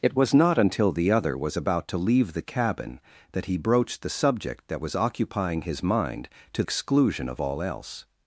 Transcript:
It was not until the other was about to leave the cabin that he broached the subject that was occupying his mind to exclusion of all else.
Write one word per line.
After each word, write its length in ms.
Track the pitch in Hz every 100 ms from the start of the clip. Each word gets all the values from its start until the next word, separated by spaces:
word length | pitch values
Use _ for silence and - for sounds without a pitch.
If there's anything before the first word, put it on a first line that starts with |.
It 140 | 127
was 180 | 131 131
not 240 | 139 175 156
until 340 | 101 - 104
the 200 | 78 87
other 260 | 110 78 65
was 180 | 76
about 320 | 87 80 87 -
to 80 | 90
leave 360 | 95 127 101
the 80 | 82
cabin 580 | - 127 117 - 57 64 _ - _
that 120 | 92
he 120 | 87 90
broached 440 | 107 120 120 -
the 80 | 78
subject 580 | - 143 120 - - -
that 140 | 71
was 140 | 76
occupying 680 | - 117 - 113 104 90 82
his 220 | 85 73
mind 440 | 87 113 73 57 - - -
to 100 | -
exclusion 680 | 95 - - 139 127 - 64
of 120 | 62
all 200 | 69 71
else. 440 | 90 58 - - - _